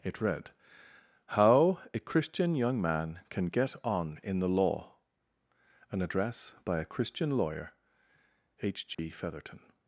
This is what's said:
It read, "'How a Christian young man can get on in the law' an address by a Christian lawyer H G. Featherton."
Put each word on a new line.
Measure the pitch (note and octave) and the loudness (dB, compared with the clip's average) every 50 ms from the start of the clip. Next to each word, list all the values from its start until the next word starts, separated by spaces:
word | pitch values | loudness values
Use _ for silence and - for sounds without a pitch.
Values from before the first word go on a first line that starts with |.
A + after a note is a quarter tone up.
| - | -6
It | G2 - - | -6 -4 0
read, | A2 G#2 D#2+ D2 - - _ _ _ - - - - - - - _ _ _ _ _ | 0 0 0 -2 -6 -16 _ _ _ -20 -20 -20 -20 -20 -20 -20 _ _ _ _ _
"'How | - - - G#2 A2 A#2+ C3+ D#3+ F3+ F#3 - - - - | -2 4 6 8 8 8 8 6 4 2 -2 -8 -8 -8
a | A#2 | -8
Christian | _ - - D#3+ D#3+ - - - F3+ F3 E3 | _ 0 0 0 0 0 -2 -2 0 0 2
young | C#3 A#2+ A#2+ C3 A#2 | 0 0 0 0 0
man | F2+ E2 D#2+ D#2 D#2+ D#2+ E2+ F2+ - _ | 0 2 2 0 -2 -4 -8 -12 -16 _
can | - G2 F#2 | -4 -2 -2
get | F2 - A#2+ C3 C3+ - - - | 0 2 0 0 0 -2 -6 -4
on | A#2 G#2 F2+ E2+ D#2 D2+ - - | -2 0 0 -2 -4 -8 -8 -6
in | G2+ G2 F#2 | -2 -2 0
the | F#2 F#2 | 2 2
law' | F#2 F#2+ F#2+ F2 D#2 D#2 - - _ _ _ _ _ _ _ _ _ _ _ _ _ _ _ _ _ _ - _ | 4 4 4 2 2 -2 -6 -14 _ _ _ _ _ _ _ _ _ _ _ _ _ _ _ _ _ _ -12 _
an | - G2 | -4 -4
address | F2+ E2+ - F#2+ G2 A#2 A#2+ - - - - - _ | -4 0 0 -2 -2 0 -4 -6 -8 -10 -12 -8 _
by | - F2 D#2+ | -2 -2 -2
a | E2 | -2
Christian | - - - A2+ - - - E3 D3+ C#3 | -4 -2 -4 -4 -2 -2 -4 -2 0 2
lawyer | B2 F2+ D#2 D#2 D#2 D#2+ - _ _ _ _ _ _ _ _ _ _ _ _ _ _ _ _ _ _ | 0 0 0 -2 -8 -10 -12 _ _ _ _ _ _ _ _ _ _ _ _ _ _ _ _ _ _
H | - G2+ F#2 - - | -4 -4 -4 -4 -12
G. | - - - E2 D#2+ | -10 -8 -8 -8 -8
Featherton." | - - - F2 D#2 D2+ - - - - - - _ _ _ | -8 -8 -8 -8 -8 -8 -14 -16 -18 -18 -20 -20 _ _ _